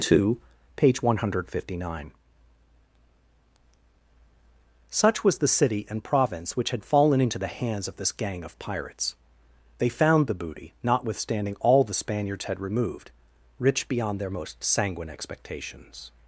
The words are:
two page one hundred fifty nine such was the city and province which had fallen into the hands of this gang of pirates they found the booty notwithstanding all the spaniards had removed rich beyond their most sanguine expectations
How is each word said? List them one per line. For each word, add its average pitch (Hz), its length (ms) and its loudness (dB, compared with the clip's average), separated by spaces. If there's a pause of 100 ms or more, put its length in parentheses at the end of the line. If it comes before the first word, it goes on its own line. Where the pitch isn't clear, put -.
two 101 380 4 (380)
page 131 260 4
one 117 140 4
hundred 92 340 -2
fifty 90 320 -6
nine 85 320 -8 (2750)
such - 360 2
was 185 140 4
the 147 80 2
city 110 420 2
and 107 160 -6
province 113 500 0
which 120 160 -2
had 113 140 -6
fallen 147 340 6
into 117 180 2
the 92 140 -4
hands 110 380 -4
of - 80 -14
this - 160 -4
gang 95 320 -6
of - 140 -16
pirates - 580 -6 (600)
they 123 120 2
found 156 380 4
the 107 80 -2
booty 82 380 -10 (100)
notwithstanding 110 760 -2
all 131 240 6
the 107 100 -2
spaniards 104 520 -4
had 95 160 -6
removed 101 500 -4 (480)
rich 135 300 0
beyond 107 320 -2
their 95 100 -4
most 87 320 -8
sanguine 87 460 -2
expectations - 1040 -12 (160)